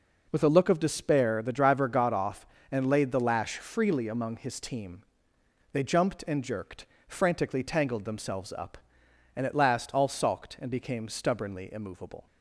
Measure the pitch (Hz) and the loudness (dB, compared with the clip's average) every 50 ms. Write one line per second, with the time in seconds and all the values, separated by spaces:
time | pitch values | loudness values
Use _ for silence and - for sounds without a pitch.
0 | _ _ _ _ _ _ - 151 165 147 151 180 180 - 185 156 160 147 - - | _ _ _ _ _ _ 0 2 4 6 6 6 6 6 2 2 2 -2 -2 -4
1 | - - 151 139 123 113 110 110 110 123 120 131 139 135 139 127 139 123 113 131 | 2 4 4 6 6 4 2 0 -2 -4 0 4 6 6 6 4 2 2 2 2
2 | 123 120 113 98 95 101 95 - - - _ - _ _ 135 135 131 131 143 147 | 2 2 2 0 -2 -2 -6 -10 -20 -20 _ -20 _ _ -4 -2 2 2 4 4
3 | 143 127 123 131 120 120 117 113 104 - - - - - - 226 226 208 170 131 | 2 2 2 0 2 2 2 0 0 -4 -8 -12 -12 -6 -2 0 2 2 2 0
4 | 113 107 110 120 117 113 117 - - 127 - - - - 143 113 104 90 87 92 | -2 -2 -4 -4 -4 -4 -6 -8 -8 -10 -10 -10 -10 -8 -8 -8 -8 -10 -14 -16
5 | - _ _ _ _ _ _ _ _ _ _ _ _ _ - 139 135 - - 170 | -20 _ _ _ _ _ _ _ _ _ _ _ _ _ -4 -4 -2 2 2 2
6 | 180 196 - - - - 151 147 123 - 117 92 85 _ - - - _ _ _ | 2 2 -2 -6 -6 -4 -4 -2 -2 -4 -6 -6 -6 _ -16 -20 -20 _ _ _
7 | _ _ - - 196 175 170 - 151 - - 131 127 - - 165 147 127 120 107 | _ _ -2 0 2 2 2 0 -2 -2 -2 -4 -4 0 0 0 0 0 -2 -4
8 | 98 113 107 107 - - 101 98 92 - - - 87 - - - _ _ _ _ | -4 -6 -8 -8 -6 -6 -6 -6 -8 -10 -10 -10 -10 -12 -14 -20 _ _ _ _
9 | _ _ _ _ _ _ _ - 131 131 - 147 143 131 120 117 - - - 139 | _ _ _ _ _ _ _ -4 -4 -2 2 4 4 4 4 2 -2 -2 0 2
10 | 139 131 - - - 120 95 - - - - - - 123 123 123 - - 127 113 | 2 2 0 0 0 0 0 -2 -8 -20 -14 -12 -8 -6 -6 -6 -4 -6 -6 -6
11 | 110 107 - - - 143 123 101 110 101 98 92 95 - - 107 107 95 90 - | -6 -8 -10 -4 -2 -2 -2 -2 -4 -8 -8 -10 -12 -10 -10 -10 -10 -10 -10 -12
12 | 95 - - - _ _ _ _ | -12 -14 -14 -18 _ _ _ _